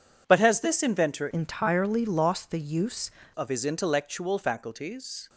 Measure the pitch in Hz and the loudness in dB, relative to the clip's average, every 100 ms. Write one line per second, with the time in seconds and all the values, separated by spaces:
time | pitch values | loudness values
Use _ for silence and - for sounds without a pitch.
0 | _ _ _ 180 226 214 330 320 277 180 | _ _ _ 6 8 4 0 0 0 2
1 | 156 - 143 165 160 - 165 175 202 226 | 0 0 -4 -4 -4 -2 0 2 2 0
2 | 226 165 160 185 - 165 147 160 220 - | 0 2 2 0 -6 -8 -4 -2 -2 -4
3 | - - - - 135 127 139 160 185 147 | -12 -14 -16 -10 -4 -2 -2 -2 0 0
4 | - - 175 196 143 113 117 - 151 254 | -2 -8 -4 -2 -2 -4 -8 -10 -12 -12
5 | - - - | -14 -14 -14